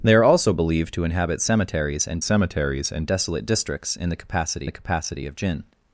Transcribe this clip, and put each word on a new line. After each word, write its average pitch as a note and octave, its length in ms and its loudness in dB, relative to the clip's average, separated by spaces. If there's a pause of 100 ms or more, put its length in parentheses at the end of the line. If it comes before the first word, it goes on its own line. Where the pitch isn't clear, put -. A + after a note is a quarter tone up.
They A2 120 8
are A2+ 80 8
also D3+ 280 6
believed E2 440 0
to F2 80 -2
inhabit E2 400 0
cemeteries D#2 640 0
and E2 160 -6
cemeteries D2 680 0
and D#2 160 -4
desolate F2+ 360 -2
districts - 540 -4
in F2 140 -2
the E2 100 -4
capacity D#2+ 500 -4
the - 100 -8
capacity D#2+ 500 -6
of D2 100 -12
Jinn. F2 280 -4 (300)